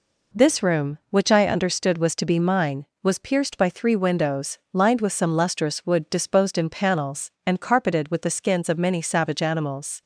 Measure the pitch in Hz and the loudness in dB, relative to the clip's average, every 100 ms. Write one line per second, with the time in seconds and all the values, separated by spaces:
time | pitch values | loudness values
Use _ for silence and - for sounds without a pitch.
0 | _ _ _ 196 294 - 185 160 143 147 | _ _ _ 4 4 4 0 2 -2 -6
1 | _ 196 - 214 185 175 180 - 190 170 | _ 0 4 4 4 0 -2 -2 -2 0
2 | 165 - 170 170 175 190 151 139 143 _ | 0 0 0 0 2 0 0 -4 -12 _
3 | 190 185 - 277 277 - 185 - 233 220 | -2 -2 -2 -2 -2 0 -2 0 0 2
4 | 185 175 147 139 143 - _ 185 208 247 | 2 2 0 -2 -6 -12 _ 2 2 2
5 | 208 - 170 160 175 - 151 - - 175 | -2 0 0 2 0 -2 -4 -4 0 0
6 | 151 180 - 196 196 - 165 - 196 175 | 0 -4 2 2 2 -2 -4 -2 -2 0
7 | 139 143 - _ - 180 - 247 208 165 | -4 -8 -12 _ -4 -4 0 0 2 -2
8 | 151 165 175 - - 180 165 160 175 180 | -2 -4 -4 -4 -2 -2 0 -2 0 -2
9 | - 175 160 147 160 160 147 139 - - | -2 -2 -2 -2 -2 -2 -4 -6 -10 -12